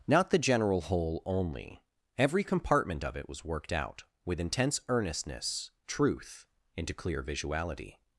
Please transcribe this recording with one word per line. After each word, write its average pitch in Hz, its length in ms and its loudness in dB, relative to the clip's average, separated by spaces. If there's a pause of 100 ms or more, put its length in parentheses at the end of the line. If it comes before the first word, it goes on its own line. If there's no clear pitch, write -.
Not 170 220 6
the 185 100 6
general 110 420 4
whole 82 440 0
only; 90 560 -2 (360)
every 147 260 2
compartment 139 600 2
of 71 120 -4
it 71 140 -8
was - 160 -12
worked 80 260 -4
out, 73 320 -4 (220)
with 87 140 -2
intense 127 480 -2
earnestness, - 840 -4 (160)
truth, - 600 0 (280)
into - 180 -4
clear 73 280 -4
visuality. 76 760 -6 (180)